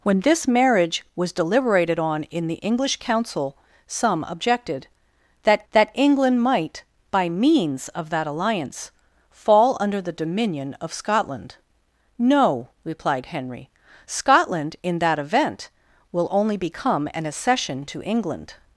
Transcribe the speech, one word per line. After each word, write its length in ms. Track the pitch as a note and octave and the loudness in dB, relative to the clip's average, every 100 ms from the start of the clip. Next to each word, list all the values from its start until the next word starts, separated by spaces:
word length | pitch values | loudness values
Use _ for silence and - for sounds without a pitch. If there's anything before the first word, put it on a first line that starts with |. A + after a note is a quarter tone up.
When 180 | G#3 G3 | 2 2
this 260 | C#4 D#4+ - | 2 2 2
marriage 580 | A#3+ C4 G#3+ E3+ - - | 2 4 4 2 -2 -10
was 160 | - F3 | -6 -4
deliberated 680 | - E3 A#3+ B3+ F#3+ E3+ E3 | -2 0 2 2 2 2 0
on 240 | D#3+ D#3 | 0 -2
in 240 | - E3+ E3 | -4 -6 -4
the 120 | E3 | -4
English 380 | G3+ A#3+ C4+ - | -2 -2 -2 -4
council, 580 | - A3+ A#3 E3 C#3 - _ _ | -2 -2 -2 -4 -6 -8 _ _
some 380 | _ - A3+ E3 - | _ -2 0 0 -4
objected, 600 | E3+ A#3+ A#3+ - C3+ - _ _ _ _ _ | -4 -2 -2 -2 -8 -10 _ _ _ _ _
that 200 | - G#3 - | 2 2 4
that 200 | A3 G#3+ | 2 2
England 480 | - C#4+ C#4 C4 B3 | 2 4 4 4 2
might, 420 | A#3+ A#3+ D#3+ - _ _ _ | 2 0 -2 -10 _ _ _
by 200 | G3 F3+ | -2 0
means 580 | E3+ C4+ D#4+ D#3+ C3 - | 2 4 4 2 -4 -8
of 200 | - D#3 | -10 -4
that 160 | E3 D#3 | -4 -2
alliance, 640 | D3 G3+ F3 C#3 - - _ _ _ _ | -4 -2 -2 -6 -12 -18 _ _ _ _
fall 480 | _ - G#3+ B3 - | _ 4 6 6 2
under 220 | G#3 G3+ | -2 -2
the 100 | F3+ | -6
dominion 640 | E3 D#3+ F#3 A#3 D3 C3+ - | -6 -4 -2 -2 -4 -8 -10
of 100 | D#3+ | -10
Scotland. 640 | - - G#3+ - C3 C3 - _ _ _ _ _ - | -8 -2 -2 -2 -8 -12 -20 _ _ _ _ _ 0
"No," 500 | A#3+ C#4+ A3+ B2+ B2 _ | 2 4 4 0 -6 _
replied 480 | E3 D#3 E3+ C3+ C3 | -12 -4 -2 -2 -4
Henry, 380 | D#3+ B2+ B2+ B2+ _ _ - - | -8 -8 -12 -16 _ _ -20 -12
"Scotland, 680 | - - C4+ - E3+ D3+ - | -4 4 4 4 -2 -4 -6
in 160 | F3+ E3+ | -4 0
that 200 | E3 D3+ | 0 0
event, 520 | C#3+ A3+ C#4+ G2 - _ _ _ _ | 0 0 0 -6 -18 _ _ _ _
will 160 | F3 F3 | -4 0
only 280 | G3 G#3+ G#3 | 0 0 -2
become 500 | E3 - C4 E3+ D3 | -6 -4 -2 0 -2
an 100 | E3 | -6
accession 640 | D#3 - - B3 - C3+ C#3+ | -8 -4 -2 -2 -2 -8 -10
to 160 | D3 | -10
England." 540 | - A3+ F#3 G2 D2+ - _ | -4 -4 -2 -8 -12 -20 _